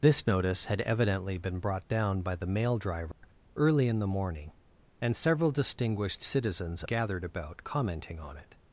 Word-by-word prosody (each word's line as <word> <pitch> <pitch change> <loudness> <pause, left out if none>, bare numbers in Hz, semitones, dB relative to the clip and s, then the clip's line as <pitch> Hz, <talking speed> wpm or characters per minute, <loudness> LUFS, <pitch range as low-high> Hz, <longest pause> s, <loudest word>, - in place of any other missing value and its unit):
This 150 0 +7
notice 95 0 +3
had 105 - -1
evidently 95 -5 0
been 90 0 -5
brought 95 0 -3
down 100 -4 0
by 90 0 -3
the 85 - -7
mail 115 +5 +1
driver 85 -5 -7 0.3
early 150 -3 +4
in 115 -2 +1
the 100 - -1
morning 90 -6 -4 0.5
and 120 0 0
several 165 -1 +5
distinguished 110 -8 -1
citizens 90 -10 0
gathered 100 -2 -2
about 90 -2 -9
commenting 95 - -4
on 70 -3 -13
it. 70 - -20
95 Hz, 165 wpm, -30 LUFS, 90-115 Hz, 0.5 s, This